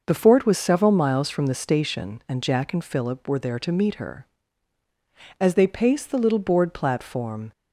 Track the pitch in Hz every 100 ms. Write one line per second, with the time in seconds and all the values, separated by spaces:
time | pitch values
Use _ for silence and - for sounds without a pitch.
0 | - 160 220 262 220 185 - 175 214 196
1 | 139 131 147 - 139 127 - 151 151 -
2 | 92 110 - 127 135 131 139 175 - 139
3 | 120 127 - 139 127 120 - 175 208 -
4 | 80 62 - _ _ _ _ _ _ _
5 | _ _ - - 185 180 190 - 240 285
6 | - 262 226 220 190 175 175 - 143 123
7 | - 131 117 107 110 _ _